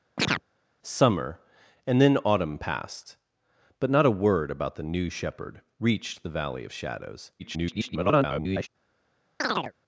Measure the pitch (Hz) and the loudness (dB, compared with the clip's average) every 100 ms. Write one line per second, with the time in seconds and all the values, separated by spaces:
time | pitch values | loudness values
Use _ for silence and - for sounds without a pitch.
0 | _ - - 113 _ _ _ _ - - | _ -4 0 0 _ _ _ _ -14 4
1 | 131 90 65 85 _ _ _ _ - 127 | 4 4 -4 -10 _ _ _ _ 0 6
2 | 139 135 107 104 80 73 - 65 - - | 6 6 2 0 0 -4 -6 -6 -8 -16
3 | - - _ _ _ _ _ _ 131 139 | -20 -20 _ _ _ _ _ _ 2 4
4 | 147 95 104 90 73 71 69 - 78 87 | 4 4 4 4 0 -4 -6 -4 -4 -2
5 | 90 - 80 - - - _ _ 113 104 | -2 -4 -8 -8 -14 -14 _ _ 0 0
6 | - - 87 78 73 64 50 - 67 52 | -4 -12 -8 -6 -6 -8 -12 -10 -8 -8
7 | - 52 - _ - 80 85 98 - - | -12 -16 -20 _ -10 -4 -4 -4 -6 -2
8 | 92 143 76 82 78 95 - _ _ _ | 2 2 2 -2 -4 -4 -6 _ _ _
9 | _ _ _ _ 247 202 139 _ | _ _ _ _ -6 -6 -6 _